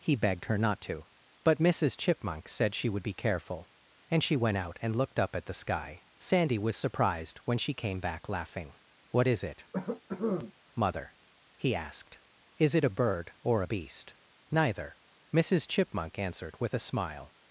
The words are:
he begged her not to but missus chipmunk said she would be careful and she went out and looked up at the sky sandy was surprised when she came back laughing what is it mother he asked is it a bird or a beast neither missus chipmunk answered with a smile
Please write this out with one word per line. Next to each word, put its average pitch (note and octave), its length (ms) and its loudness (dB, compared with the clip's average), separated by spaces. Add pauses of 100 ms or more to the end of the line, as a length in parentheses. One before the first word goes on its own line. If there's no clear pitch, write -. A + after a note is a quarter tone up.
he D3+ 140 4
begged F#2+ 300 0
her A2 120 2
not G#2+ 240 2
to D#2+ 240 -6 (380)
but D#3+ 160 6
missus D#3+ 360 4
chipmunk - 540 -2
said G#2+ 260 0
she - 140 0
would G2 140 -2
be G2+ 100 -4
careful F2+ 560 -2 (400)
and D#3+ 120 2
she - 140 2
went A2+ 220 2
out F2 240 -4
and A2+ 140 0
looked C3 240 0
up G2 160 0
at F2 100 -4
the F#2 80 -6
sky D#2 480 -4 (180)
sandy E3 380 2
was G#2 180 0
surprised F#2 720 -2
when A#2+ 120 2
she C#3 160 -2
came F#2+ 260 -4
back E2+ 280 -4
laughing E2 460 -6 (380)
what B2 160 4
is B2+ 160 2
it D#2+ 200 -8 (1120)
mother F2+ 400 -2 (420)
he - 180 0
asked - 440 -8 (400)
is D3+ 160 4
it D#3+ 100 4
a G#2 140 2
bird G2 340 0 (120)
or A2+ 180 4
a F2+ 60 0
beast F2 500 -6 (360)
neither A#2+ 480 0 (340)
missus D#3+ 340 2
chipmunk F2 520 -2
answered F2+ 420 -6
with A#2 140 0
a A#2+ 60 0
smile D#2+ 540 -4 (180)